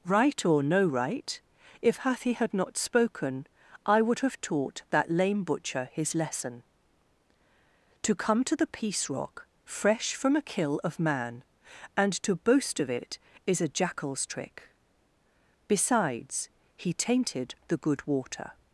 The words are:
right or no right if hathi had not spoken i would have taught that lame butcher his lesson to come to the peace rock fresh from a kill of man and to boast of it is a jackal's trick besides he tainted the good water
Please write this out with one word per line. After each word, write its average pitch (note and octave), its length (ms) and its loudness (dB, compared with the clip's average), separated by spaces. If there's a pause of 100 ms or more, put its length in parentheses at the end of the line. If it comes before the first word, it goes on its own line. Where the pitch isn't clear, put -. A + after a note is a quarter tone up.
right G#3+ 420 4
or D3 160 6
no F3+ 240 4
right C3+ 520 -2 (400)
if - 200 2
hathi B3 340 0
had A3 220 0
not F#3 200 -2
spoken C#3+ 720 0 (400)
i G#3+ 160 6
would A3+ 180 2
have - 220 -2
taught - 480 -2
that D#3 220 2
lame F#3+ 320 2
butcher C#3+ 480 -4
his D#3 240 -4
lesson C3+ 480 -4 (1400)
to G#3+ 140 2
come A3 300 0
to - 100 0
the D4+ 120 0
peace - 440 -6
rock - 360 -8 (160)
fresh - 520 0
from C4+ 200 2
a D#4 60 2
kill D3+ 420 -2
of - 160 -4
man B2 440 -2 (520)
and G3+ 180 2 (100)
to G3 120 0
boast - 440 2
of C3 100 -2
it - 300 -6 (280)
is F#3 140 0
a E3+ 80 0
jackal's C#3 580 -4
trick - 480 -12 (960)
besides F#3+ 800 0 (300)
he F3 160 -4
tainted A#3+ 600 -2 (140)
the D#3+ 100 0
good D3 280 -2
water - 480 -4 (200)